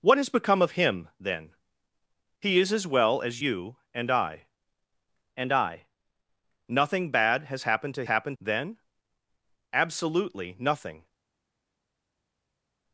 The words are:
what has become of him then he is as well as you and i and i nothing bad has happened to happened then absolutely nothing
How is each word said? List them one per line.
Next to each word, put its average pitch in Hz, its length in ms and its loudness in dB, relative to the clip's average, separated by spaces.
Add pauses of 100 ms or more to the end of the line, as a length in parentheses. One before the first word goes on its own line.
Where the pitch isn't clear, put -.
what 233 160 6
has 277 120 -2
become 196 340 4
of 170 80 2
him 107 380 0 (100)
then 87 340 -6 (840)
he 190 180 2
is 190 160 2
as 202 140 -2
well 127 340 4
as 120 220 -6
you 110 380 -4 (140)
and 120 200 -4
i 82 340 -2 (880)
and 127 180 -6
i 90 320 -2 (800)
nothing 147 420 0
bad 123 360 2
has 131 180 -8
happened 123 300 -2
to 131 120 -6
happened 120 320 -2
then 123 380 -4 (960)
absolutely 160 840 -2
nothing 95 500 -4 (1900)